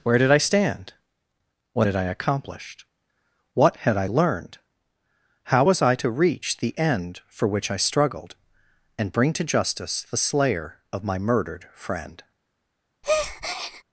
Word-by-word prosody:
Where 120 0 +4
did 130 +2 +4
I 145 - +8
stand? 180 - +1 0.8
What 115 -3 +3
had 100 -2 +1
I 95 - -1
accomplished? 140 +10 -5 0.7
What - - +5
had 115 -4 0
I 95 -1 -1
learned? 155 - -1 0.8
How - - +4
was 190 -2 +4
I 125 0 +5
to 130 0 -2
reach 165 +10 0
the 115 - -4
end 95 - -2
for 115 - -2
which 100 -1 -2
I 100 - -3
struggled 145 +9 0 0.6
and 100 -5 -4
bring 125 +6 +3
to 180 +2 -3
justice 145 - -1
the - - -4
slayer 120 - 0
of 100 0 -7
my 95 -2 -2
murdered 110 +6 -2
friend? - - -9
120 Hz, 140 wpm, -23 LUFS, 100-145 Hz, 0.8 s, I